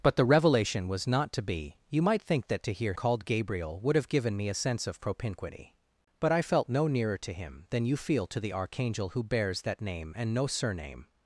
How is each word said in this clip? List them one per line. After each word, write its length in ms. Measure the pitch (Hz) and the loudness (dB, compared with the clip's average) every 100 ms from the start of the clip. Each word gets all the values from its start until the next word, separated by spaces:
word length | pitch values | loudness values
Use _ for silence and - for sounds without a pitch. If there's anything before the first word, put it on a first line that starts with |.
But 120 | 143 | 4
the 100 | - | 6
revelation 600 | 123 151 160 127 107 110 92 | 6 8 8 6 2 -2 -2
was 180 | 95 | -2
not 260 | - 127 147 | 0 0 0
to 80 | - | -4
be. 360 | 98 85 73 - _ | -4 -4 -6 -14 _
You 120 | 147 | 0
might 220 | 175 220 | 2 2
think 240 | - 151 - | 0 -2 0
that 160 | 98 | -4
to 100 | - | -2
hear 200 | 98 113 | -2 -2
called 320 | 90 120 120 104 | 0 0 0 0
'Gabriel' 540 | 110 104 95 80 85 | 0 0 -4 -4 -2
would 160 | 120 151 | 2 2
have 120 | - | 2
given 280 | 147 117 101 | 0 0 -2
me 120 | 101 | -2
a 60 | |
sense 340 | 98 135 117 - | -2 -2 -2 -4
of 140 | - | -4
propinquity. 760 | 107 98 113 90 - - - _ _ _ _ _ | -6 -4 -6 -6 -10 -12 -20 _ _ _ _ _
But 100 | 156 | 2
I 120 | 165 | 2
felt 260 | - 165 123 | 4 2 2
no 180 | 127 156 | 0 2
nearer 320 | 127 110 95 | 2 0 -2
to 140 | - | -6
him 340 | 85 78 67 - | -8 -10 -14 -4
than 140 | 123 | -2
you 120 | 117 143 | 0 -2
feel 320 | - 139 90 | 0 0 0
to 120 | 117 | -4
the 120 | 104 | -4
Archangel 580 | 92 92 - 123 110 95 | -4 -4 -2 -4 -2 -4
who 140 | 123 | -4
bears 380 | 110 120 101 90 | 0 0 0 -2
that 200 | 117 98 | -6 -4
name 320 | 104 85 80 104 | -6 -6 -8 -6
and 160 | 117 | -2
no 140 | 117 139 | 0 -2
surname. 640 | - 120 90 71 62 - _ | -2 -2 -4 -8 -12 -18 _